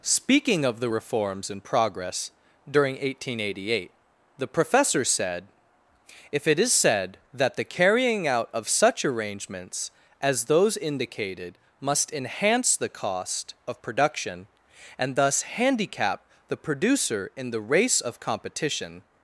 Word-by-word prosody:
Speaking 255 - +4
of 120 -3 -1
the 125 -1 -2
reforms 100 -4 -3
in 100 -1 -9
progress 95 -4 -2 0.4
during 140 -2 +3
eighteen 135 -4 -5
eighty 100 -1 -5
eight. 110 -6 -1 0.5
the - - -5
professor - - +3
said: 90 +2 0 0.8
"If 145 +2 -3
it 155 +1 +5
is 245 - +4
said - - +4 0.2
that - - 0
the - - -2
carrying 210 +1 +3
out 120 -5 +1
of 115 -2 -5
such 220 +4 +4
arrangements 100 -6 -5 0.3
as 135 -4 +1
those 205 +7 +4
indicated 95 - -6 0.2
must 145 +2 +1
enhance 205 - +2
the - - -3
cost 90 0 -5
of - - -9
production, 90 +3 -2 0.5
and 130 0 -3
thus 140 -1 +4
handicap 240 -4 -1 0.2
the - - -5
producer 205 - 0
in 130 -2 -8
the 115 -2 -5
race 245 - +4
of 120 -3 -7
competition. 85 +1 -5
130 Hz, 135 wpm, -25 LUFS, -, 0.8 s, it